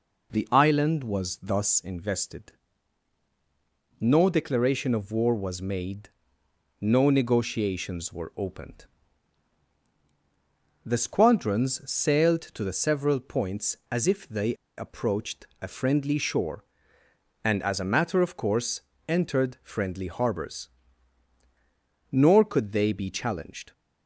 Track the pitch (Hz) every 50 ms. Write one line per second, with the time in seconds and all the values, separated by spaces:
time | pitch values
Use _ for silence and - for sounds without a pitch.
0 | _ _ _ _ _ _ - - 104 - 120 135 147 156 151 143 147 156 165 151
1 | 131 113 101 98 92 90 - - - 95 101 101 104 - - - - 98 92 85
2 | 92 104 95 - - - - - - - _ _ _ _ _ _ _ _ _ _
3 | _ _ _ _ _ _ _ _ _ _ _ _ _ _ _ _ _ _ _ _
4 | 107 117 135 160 180 190 160 165 - - 135 117 120 131 139 - - 135 120 110
5 | 98 98 107 110 113 120 117 107 98 92 90 90 95 95 98 92 90 92 98 104
6 | 104 - _ _ _ _ _ _ _ _ _ _ _ _ _ _ 101 107 117 127
7 | 135 143 139 135 127 117 123 120 117 - - 113 107 98 95 92 - - 92 85
8 | 85 - - 87 82 - _ - 101 92 - - - - - - - _ _ _
9 | _ _ _ _ _ _ _ _ _ _ _ _ _ _ _ _ _ _ _ _
10 | _ _ _ _ _ _ _ _ _ _ _ _ _ _ _ _ _ 110 120 113
11 | - - - - 214 233 240 185 - 107 101 110 127 131 - - - - - -
12 | - 156 147 147 160 170 165 165 - - _ - 107 95 90 - - 151 151 139
13 | 139 147 143 127 - _ - 139 104 92 95 104 - - - _ _ _ 123 120
14 | 110 180 202 - - _ 107 107 104 117 120 _ _ _ _ - 110 - - -
15 | - 117 101 107 - - - _ - _ _ _ - 98 - - - 131 143 147
16 | 139 143 143 147 - - - 123 92 78 73 - _ _ _ _ _ _ _ _
17 | _ _ _ _ _ _ _ _ - 110 107 95 - 101 98 101 92 95 107 139
18 | 170 - - 185 180 175 - - - 104 104 117 120 - - - _ _ _ _
19 | _ - 165 180 170 - - 131 131 131 131 _ _ - - 113 101 92 87 92
20 | 95 90 - - 123 120 101 87 76 - - - - _ _ _ _ _ _ _
21 | _ _ _ _ _ _ _ _ _ _ _ _ _ _ _ _ _ _ _ _
22 | _ _ - 131 139 156 190 214 214 214 - 143 110 101 104 104 104 107 104 98
23 | 98 95 - - - 120 101 80 78 - - - - - _ _ _ _ _ _
24 | _